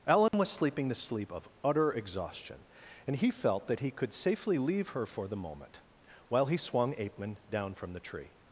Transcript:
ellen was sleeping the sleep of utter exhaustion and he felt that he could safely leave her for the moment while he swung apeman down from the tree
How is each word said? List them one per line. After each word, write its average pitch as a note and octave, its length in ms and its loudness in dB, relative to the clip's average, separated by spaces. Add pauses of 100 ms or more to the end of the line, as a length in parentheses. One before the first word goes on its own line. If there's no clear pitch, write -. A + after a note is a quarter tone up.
ellen G#3 320 6
was F#3+ 100 4
sleeping C#3+ 380 0
the B2 80 0
sleep G#2+ 360 -4
of E2 180 -8 (140)
utter D3 300 4
exhaustion F#2 680 -6 (460)
and C#3 100 0
he G#3+ 140 4
felt G#2 380 0
that A#2+ 120 0
he C#3 100 -2
could - 240 -4
safely F#3 440 0
leave F#3 320 0
her A#2 160 -4
for G2 220 -6
the G#2 80 -4
moment D#2 460 -10 (480)
while C3 160 4
he D#3 100 0
swung B2+ 420 0
apeman G#2 400 -6 (120)
down G2+ 240 -2
from F2+ 200 -8
the F2 60 -8
tree D2+ 340 -12 (180)